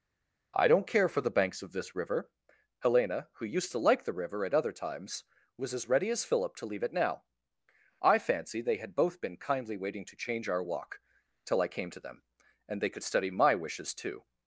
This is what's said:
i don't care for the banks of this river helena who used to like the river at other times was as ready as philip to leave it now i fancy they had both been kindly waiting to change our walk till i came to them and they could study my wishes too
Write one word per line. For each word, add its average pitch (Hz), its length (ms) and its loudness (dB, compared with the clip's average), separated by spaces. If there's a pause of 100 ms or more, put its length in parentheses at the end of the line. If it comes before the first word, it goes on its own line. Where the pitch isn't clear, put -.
(560)
i 101 120 6
don't 190 180 4
care 196 220 2
for - 120 -2
the 113 140 -2
banks 95 280 2
of 87 100 -12
this 92 240 -6
river 101 340 -2 (480)
helena 120 540 2
who - 120 -8
used 135 280 -4
to 123 60 -4
like 170 260 4
the 107 80 -2
river 90 320 -4
at 92 100 0
other 139 160 2
times 85 540 -8 (320)
was 127 180 -6
as 113 140 -8
ready 151 220 4
as 233 120 -2
philip 98 320 0
to 120 120 -8
leave 104 180 -4
it 123 80 -4
now 147 320 -2 (760)
i 202 180 6
fancy 110 420 -2
they 117 160 2
had 104 180 -10
both 170 240 2
been 90 180 -6
kindly 120 400 -4
waiting 95 280 -6
to - 120 -18
change 113 320 -4
our 92 140 0
walk 87 400 -6 (420)
till 110 160 2
i 90 140 0
came 90 160 -4
to - 100 -12
them 62 220 -14 (480)
and 104 140 -2
they 101 80 0
could 104 120 -10
study 95 280 0
my 120 240 4
wishes 80 400 -6
too - 300 -8 (220)